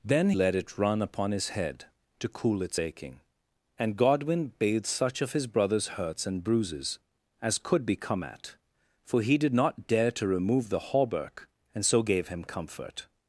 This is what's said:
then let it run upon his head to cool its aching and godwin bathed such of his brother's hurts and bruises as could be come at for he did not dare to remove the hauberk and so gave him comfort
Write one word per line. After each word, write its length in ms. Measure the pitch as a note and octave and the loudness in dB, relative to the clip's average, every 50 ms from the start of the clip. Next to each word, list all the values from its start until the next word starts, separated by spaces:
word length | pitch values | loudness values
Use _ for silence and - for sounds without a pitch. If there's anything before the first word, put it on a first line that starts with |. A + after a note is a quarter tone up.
| - | 2
then 280 | G#2 C3+ D3+ F3+ G3+ | 2 2 4 4 2
let 260 | F#3+ F#3+ F#2+ F#2 F#2 | 4 4 4 4 2
it 220 | F#2 F2+ - - - | 0 -2 -4 -2 0
run 240 | G#2 G#2 G#2+ G#2+ | 2 2 2 0
upon 300 | G#2 G2 - - G2 G2+ | -2 -2 -2 -4 -2 -2
his 180 | G#2 G2 - - | 0 -2 -4 -4
head 360 | - G#2+ F2 D2+ C#2 - - _ _ _ _ _ _ _ | -4 -4 -4 -4 -4 -8 -16 _ _ _ _ _ _ _
to 80 | - A2 | -8 -8
cool 340 | - - - A#2 G#2 F#2+ | -6 -2 0 0 0 0
its 180 | F#2 E2+ - F2 | -2 -4 -2 -4
aching 420 | E2 D#2+ - - D#2 C2+ C2 C2 _ _ _ _ _ _ _ _ _ _ _ - | -4 -4 -6 -10 -14 -14 -14 -16 _ _ _ _ _ _ _ _ _ _ _ -4
and 180 | A#2 A2 G#2 | -4 -2 2
godwin 560 | G2+ B2 C3 C#3+ C#3+ C#3+ D3+ E3+ E3+ D#3+ B2 - _ | 4 4 4 4 4 2 -2 0 -2 -2 -4 -2 _
bathed 280 | A2+ G#2 A2 A2 G#2 | 0 2 2 0 0
such 340 | - - - C3 B2+ B2+ - | -2 -2 0 0 -2 0 -2
of 120 | C#3+ B2+ | -6 -2
his 140 | - D3+ C3+ | -2 -4 -4
brother's 420 | A#2 - A2+ G2+ G2 G#2+ G#2+ - - | 0 2 2 4 4 2 0 0 -4
hurts 380 | - - F2+ E2 D#2+ - - | -6 -4 -4 -4 -4 -6 -4
and 160 | G2+ F#2+ F#2 F2 | -4 -4 -4 0
bruises 540 | G#2 A#2 A2+ G#2+ F2 D#2+ C#2 C2+ - - - _ _ _ _ _ _ _ _ | 0 0 2 0 -2 -6 -8 -8 -8 -10 -10 _ _ _ _ _ _ _ _
as 160 | A2+ A2+ - - | -2 -2 -2 -2
could 260 | _ - F#3+ E3 A#2+ | _ 0 0 2 2
be 120 | G#2 G2 | 0 -2
come 260 | - - - A2 F#2 | -2 -2 -4 -4 -4
at 340 | E2 B1+ - - - - - _ _ _ _ _ _ _ _ _ _ | -4 -8 -12 -16 -18 -18 -18 _ _ _ _ _ _ _ _ _ _
for 160 | - - A#2+ | 0 0 2
he 160 | G#2+ A#2 C#3+ | 4 4 2
did 160 | D3 D3 C#3+ | 4 4 2
not 340 | B2 B2 C3 - - - G2+ | 4 4 2 2 -2 -6 -2
dare 240 | - A2+ A2 A#2 A#2+ | 0 2 4 4 2
to 140 | A#2 - A2 | 0 0 0
remove 420 | F#2+ F#2+ F2+ F#2 G2+ B2 C3+ A#2+ G2+ | 0 2 2 2 2 2 0 0 0
the 80 | G2+ E2+ | -4 -4
hauberk 680 | - - - C#3 C3+ A#2 F#2 D#2+ C#2 - _ - - _ _ _ _ _ _ | -4 0 2 2 2 2 0 -6 -6 -8 _ -20 -20 _ _ _ _ _ _
and 100 | A2+ G#2 | -2 0
so 180 | - - A#2 | 2 2 2
gave 260 | A2+ A2 G2 F#2 E2+ - | 4 4 0 0 0 -2
him 160 | F2+ E2+ E2 | -8 -10 -8
comfort 600 | - - F#2 E2 D#2 - - - - - - - _ _ _ _ | -8 -8 -8 -8 -8 -10 -12 -12 -12 -12 -16 -18 _ _ _ _